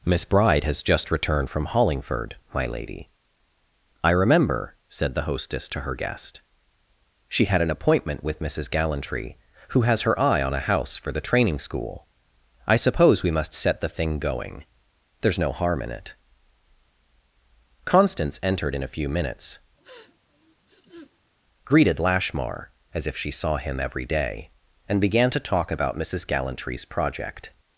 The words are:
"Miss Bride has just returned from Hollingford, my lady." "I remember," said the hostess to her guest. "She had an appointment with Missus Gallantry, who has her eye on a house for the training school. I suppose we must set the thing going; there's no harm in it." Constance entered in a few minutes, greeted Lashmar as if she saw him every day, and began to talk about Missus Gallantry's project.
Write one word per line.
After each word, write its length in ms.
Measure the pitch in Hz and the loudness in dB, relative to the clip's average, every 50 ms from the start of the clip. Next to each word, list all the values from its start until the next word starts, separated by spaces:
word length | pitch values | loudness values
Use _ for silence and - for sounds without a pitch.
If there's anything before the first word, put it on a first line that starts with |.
| - | 2
"Miss 220 | 87 90 85 - | 2 2 2 2
Bride 380 | - 98 98 110 110 80 73 76 | 4 4 4 6 6 4 4 2
has 180 | 78 71 - | 0 -2 0
just 300 | - - 87 76 - - | 2 2 2 2 2 0
returned 380 | 80 76 - - 78 73 67 65 | -2 -2 0 0 0 0 0 -2
from 160 | - 76 76 | -2 -4 -4
Hollingford, 720 | 71 - 117 120 85 73 67 - - 65 58 57 55 - - _ _ - | 0 2 2 2 2 2 -2 -4 -4 -6 -6 -6 -8 -12 -18 _ _ -6
my 120 | 67 64 | -4 -4
lady." 460 | 60 58 57 57 55 50 50 - _ _ _ _ _ _ _ _ _ _ _ _ _ _ _ _ _ _ _ - | -4 -6 -8 -8 -10 -12 -14 -14 _ _ _ _ _ _ _ _ _ _ _ _ _ _ _ _ _ _ _ 2
"I 60 | 82 | 4
remember," 640 | 87 90 95 110 147 175 143 82 67 53 50 - _ _ _ _ | 4 4 6 6 6 4 4 2 0 -4 -4 -10 _ _ _ _
said 240 | - - 80 69 64 | -2 0 0 0 0
the 100 | 78 76 | -2 -2
hostess 460 | 78 71 67 - - - 65 - - | -2 -4 -4 -4 -4 -4 -6 -6 -6
to 120 | - 78 | -6 -6
her 120 | 69 69 65 | -6 -6 -6
guest. 480 | - - 50 - - - - - - _ _ _ _ _ _ _ _ _ _ _ _ _ _ _ _ _ _ | -4 -6 -6 -6 -6 -8 -8 -8 -10 _ _ _ _ _ _ _ _ _ _ _ _ _ _ _ _ _ _
"She 160 | - - 113 | 0 0 2
had 160 | - 95 87 | 2 4 2
an 80 | 85 82 | 2 0
appointment 540 | 78 - - 151 160 143 - 78 73 - - | -2 -2 2 2 2 2 0 -4 -8 -4 -4
with 180 | 78 78 - | -6 -4 -4
Missus 260 | - 76 - 78 71 | -2 -2 -2 -2 -2
Gallantry, 680 | - - 78 80 80 76 71 69 - - 58 55 60 - _ _ _ _ - - - | -2 -2 -2 0 0 -2 -4 -6 -6 -8 -8 -8 -10 -12 _ _ _ _ -20 -20 0
who 120 | - 131 | 0 2
has 200 | 113 120 117 107 | 2 4 2 2
her 180 | - 117 - - | 2 2 2 2
eye 220 | 135 143 104 76 | 2 2 2 2
on 140 | 67 67 69 | 0 0 -2
a 120 | 67 - | -2 0
house 300 | - 101 80 - - - | 0 0 0 0 -2 -4
for 140 | - - - | -4 -6 -4
the 100 | - 78 | -6 -4
training 380 | - - - 123 120 98 78 69 | -2 2 2 4 4 2 2 -2
school. 480 | - - - 65 57 55 50 - _ _ _ _ _ _ _ _ _ _ _ _ - | -2 -4 -4 -6 -6 -6 -10 -12 _ _ _ _ _ _ _ _ _ _ _ _ 0
I 120 | - 110 | 2 4
suppose 440 | 117 - 127 - - 170 165 113 - | 4 4 2 4 6 6 6 6 4
we 100 | - 87 | 2 0
must 220 | 80 80 78 - - | 0 0 -2 -2 -2
set 260 | - - 92 85 - | 0 2 2 0 0
the 100 | - 80 | -4 -6
thing 280 | - - 82 80 78 | -4 -2 -2 -2 -2
going; 480 | 71 73 73 65 60 50 50 - - - _ _ _ _ _ _ _ _ _ _ _ | -2 -2 -2 -4 -4 -6 -10 -12 -14 -16 _ _ _ _ _ _ _ _ _ _ _
there's 180 | - 107 90 92 | 0 0 2 2
no 120 | 82 69 | 0 0
harm 320 | 65 - 87 87 87 69 57 | 0 0 0 0 0 -2 -4
in 80 | 58 | -6
it." 240 | 58 53 - - - _ _ _ _ _ _ _ _ _ _ _ _ _ _ _ _ _ _ _ _ _ _ _ _ _ _ _ _ _ _ _ _ _ _ | -10 -10 -12 -16 -16 _ _ _ _ _ _ _ _ _ _ _ _ _ _ _ _ _ _ _ _ _ _ _ _ _ _ _ _ _ _ _ _ _ _
Constance 540 | - - 185 202 196 - - 78 71 - - | 4 4 4 4 4 2 0 0 -2 -2 0
entered 320 | - 95 95 90 85 71 67 | 0 0 0 0 -2 -2 -2
in 80 | 67 | -4
a 140 | 67 65 - | -6 -6 -4
few 120 | 78 73 | -4 -4
minutes, 520 | 69 73 87 80 64 - - - - - - _ _ _ _ _ - 508 480 440 - _ _ _ _ _ _ _ _ _ _ _ _ _ - _ _ 349 339 302 _ _ _ _ _ _ _ _ _ _ _ _ | -2 0 -2 -2 -2 -2 -2 -2 -2 -2 -4 _ _ _ _ _ -20 -20 -20 -20 -20 _ _ _ _ _ _ _ _ _ _ _ _ _ -20 _ _ -20 -20 -20 _ _ _ _ _ _ _ _ _ _ _ _
greeted 340 | - 135 160 123 95 80 76 | 4 4 6 6 4 2 2
Lashmar 720 | 82 92 92 92 - - - 71 64 55 50 - - - _ _ _ _ - | 0 0 2 0 -2 -2 -4 -4 -4 -4 -8 -10 -14 -18 _ _ _ _ -6
as 140 | 85 80 76 | -4 -4 -4
if 100 | - - | -4 -6
she 140 | - 73 | -4 0
saw 240 | - - - 80 76 | 0 2 2 2 0
him 240 | 71 71 78 65 65 | -2 -2 -4 -4 -4
every 260 | 67 65 - 67 64 | -4 -4 -4 -8 -4
day, 460 | 65 78 78 69 58 50 53 - - _ _ _ _ _ _ _ - | -2 -2 -2 0 -2 -4 -8 -14 -18 _ _ _ _ _ _ _ -2
and 140 | 104 101 | 0 2
began 300 | 98 98 95 117 123 127 | 2 4 4 4 2 2
to 80 | 120 143 | 2 -2
talk 320 | - - 101 87 80 - | -2 0 0 0 0 -2
about 260 | 80 - 73 65 53 - | -2 -2 -2 -4 -2 -2
Missus 260 | 80 - - 92 - | -2 -2 0 -2 -2
Gallantry's 600 | - 73 69 65 65 64 - - 65 64 62 - | -2 -2 -2 -2 -4 -6 -6 -6 -6 -6 -6 -6
project. 680 | _ - - 78 71 - - - - - - - - _ _ _ _ _ | _ -2 -2 -2 -2 -2 -6 -10 -10 -10 -14 -18 -18 _ _ _ _ _